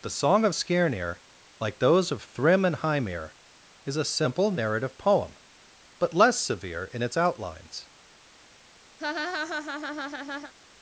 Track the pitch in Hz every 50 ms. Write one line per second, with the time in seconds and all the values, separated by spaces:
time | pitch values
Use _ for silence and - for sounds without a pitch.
0 | - 107 - - - 143 180 214 220 202 165 - - - 170 175 175 156 120 95
1 | 87 85 85 - - - - - - - - - 117 107 - - 127 127 165 185
2 | 185 - 139 107 - - - - 123 156 185 196 190 180 151 - - 156 151 143
3 | 123 98 87 85 78 78 - - - - - - - - - - - 139 135 156
4 | 147 - - - 160 131 127 - 196 214 190 135 113 110 107 110 127 131 - -
5 | - 196 208 156 92 78 - - - - - - - - - - - - - -
6 | 180 - - 170 214 247 - - - - 117 82 - 90 82 85 95 - - 117
7 | 120 120 - 165 175 180 - - 101 87 80 82 - 82 - - - - - -
8 | - - - - - - - - - - - - - - - - - - - -
9 | 311 294 311 320 302 349 359 311 311 320 330 302 302 302 277 294 302 277 294 302
10 | 269 285 294 262 285 277 277 285 285 269 - - - - - -